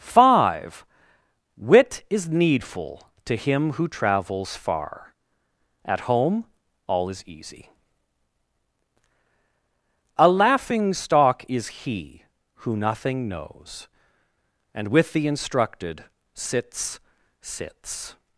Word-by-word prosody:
Five, 250 +2 +5 0.7
Wit 260 - +5
is 205 -4 -2
needful 160 -4 -1
to - - -2
him 140 +5 -1
who 165 +4 -2
travels 100 - -2
far: - - -7 0.7
at - - -3
home 145 - 0 0.4
all 90 0 -1
is 95 0 -10
easy. 80 -3 -17 2.5
A - - +9
laughing 205 +1 +3
stock 145 -6 +3
is 125 -5 -6
he 100 - -9 0.4
who 115 -3 -4
nothing 110 +4 -3
knows, 85 -7 -13 0.8
and 105 -1 -7
with 160 +10 +3
the 155 -2 -1
instructed 115 - -3 0.3
sits - - -5 0.4
sits. - - -10
130 Hz, 90 wpm, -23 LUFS, 105-170 Hz, 2.5 s, A